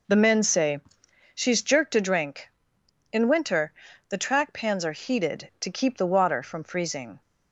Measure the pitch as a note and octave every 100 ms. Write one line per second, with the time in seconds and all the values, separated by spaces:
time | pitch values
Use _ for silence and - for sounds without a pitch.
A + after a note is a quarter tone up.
0 | - G#3 A3 A3 G#3 F3+ D3+ C#3+ _ _
1 | _ _ _ - B3+ A3 - D4 D#4 A3+
2 | F#3+ F#3 C#3+ - - _ _ _ _ _
3 | _ A3 A#3 D#4+ D4 E3+ D#3 _ - -
4 | _ F#3+ - F#3 G3 - A3 G3 E3 D3+
5 | - B3 D#3+ D3 - _ G3 - C4 -
6 | F3+ F#3+ F#3 C3 - E3 D3+ F3+ E3+ C#3+
7 | A#2+ F#2 _ _ _